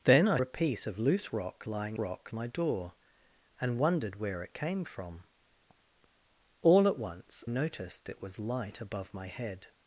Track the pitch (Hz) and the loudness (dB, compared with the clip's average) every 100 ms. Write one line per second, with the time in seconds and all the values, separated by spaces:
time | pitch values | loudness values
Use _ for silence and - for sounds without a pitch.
0 | - 120 208 139 127 - 165 107 113 98 | 8 8 8 4 0 0 0 0 -4 0
1 | 120 196 - 110 92 - 110 104 107 107 | 2 2 -2 -4 -6 -8 -8 -4 -4 -4
2 | 98 92 - 113 120 170 170 104 87 - | -4 -6 -8 -6 -6 -2 -2 -2 -6 -12
3 | _ _ _ _ _ - 123 120 151 175 | _ _ _ _ _ -6 -2 2 2 2
4 | 107 101 104 90 90 - 156 190 170 - | -2 -4 -4 -4 -8 -6 -4 -4 -6 -8
5 | 90 82 - _ _ _ _ _ _ _ | -10 -12 -16 _ _ _ _ _ _ _
6 | _ _ _ _ _ _ 170 190 202 - | _ _ _ _ _ _ 8 8 6 2
7 | 101 85 - - - 123 160 - 90 - | -6 -8 -14 -10 -4 -2 -2 -4 -10 -10
8 | - - 98 95 107 127 104 - 104 104 | -12 -10 -10 -6 -4 -4 -4 -8 -6 -6
9 | 92 95 95 - 117 95 - _ | -6 -10 -10 -6 -6 -8 -14 _